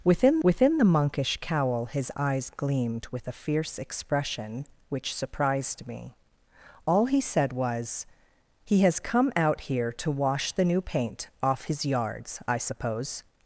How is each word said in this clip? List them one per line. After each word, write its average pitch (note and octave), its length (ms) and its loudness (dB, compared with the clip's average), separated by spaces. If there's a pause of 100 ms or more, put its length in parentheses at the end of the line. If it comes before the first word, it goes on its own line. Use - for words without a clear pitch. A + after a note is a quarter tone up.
Within B3+ 380 6
within C4 360 4
the C#4 80 4
monkish D3 560 2
cowl B2+ 460 0
his C3+ 280 -4
eyes C#3 360 -2
gleamed B2 600 -2
with B2+ 160 -8
a - 60 -8
fierce - 440 -4
expression C3+ 920 -6 (220)
which - 260 -6
surprised C3+ 720 -2
me. A#2 280 -14 (720)
All G3 200 4
he C4+ 140 2
said C#3 320 0
was: A#2+ 520 -4 (580)
"He G3 200 4
has F3+ 160 4
come B3+ 360 2
out D#3 260 2
here A#2+ 320 -2
to - 180 -4
wash C#3 420 -2
the F#3 120 2
new F3 180 2
paint - 460 -4 (140)
off C3+ 220 0
his D3+ 200 -4
yards, A2+ 640 -4
I A#2+ 120 0
suppose." A#2 640 -6 (220)